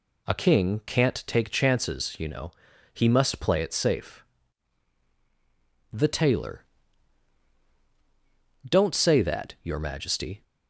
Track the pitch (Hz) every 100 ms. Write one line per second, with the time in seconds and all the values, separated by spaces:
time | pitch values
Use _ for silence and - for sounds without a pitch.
0 | _ _ - 104 - 127 90 107 - -
1 | 127 - - 120 110 - 135 127 - 73
2 | - - 78 - 82 _ _ _ _ -
3 | 117 123 135 - - 82 80 - 120 82
4 | - - _ _ _ _ _ _ _ _
5 | _ _ _ _ _ _ _ _ _ 107
6 | 151 - 156 95 57 50 _ _ _ _
7 | _ _ _ _ _ _ _ _ _ _
8 | _ _ _ _ _ _ 123 180 202 -
9 | - 147 82 71 - - 82 76 76 71
10 | - - 78 101 _ _